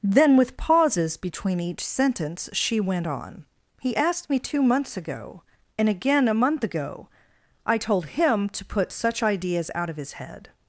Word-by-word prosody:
Then, 270 +8 +7
with 255 -1 +3
pauses 280 - +3
between 185 0 -4
each 175 0 -5
sentence, 185 - -1
she 225 -2 +1
went 185 -4 -1
on: 150 - -8 0.3
"He 250 -3 -3
asked 345 +7 0
me 275 -2 +2
two 285 +2 -1
months 260 +2 +1
ago, - - -9 0.3
and 220 0 +3
again 260 +6 +3
a 220 - +2
month 255 +4 +2
ago. 165 -8 -5 0.6
I 225 +1 +3
told 205 -6 -1
him 225 - +1
to 200 - -7
put 195 -1 -2
such 230 0 -2
ideas 180 -6 -1
out 175 -1 -3
of 160 - -8
his 145 -2 -9
head. - - -13
215 Hz, 175 wpm, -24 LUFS, 175-260 Hz, 0.6 s, Then